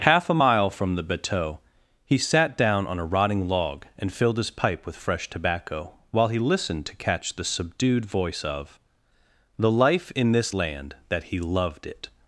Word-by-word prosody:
Half 175 +3 +6
a 165 - +4
mile 110 -8 +6
from 100 -2 -2
the 90 - -3
bateau 80 0 -3 0.5
he 140 - +3
sat 155 0 +3
down 100 -2 +3
on 90 -1 -4
a - - -4
rotting 95 +1 +1
log 90 -7 -2
and 95 - -4
filled 115 +2 +2
his 115 -2 -1
pipe - - -2
with - - -9
fresh - - -4
tobacco, 85 -2 -4 0.2
while 115 0 +3
he 115 +1 -2
listened 115 - 0
to - - -15
catch - - -2
the - - -6
subdued 120 +8 0
voice 95 -5 -3
of 70 -2 -7 0.8
the 110 +1 +3
life 170 +10 +4
in 120 -6 +2
this 115 -3 +2
land 75 -7 -4
that - - -2
he 95 - -4
loved. 90 -1 -2
It - - -11
100 Hz, 185 wpm, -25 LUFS, 85-120 Hz, 0.8 s, Half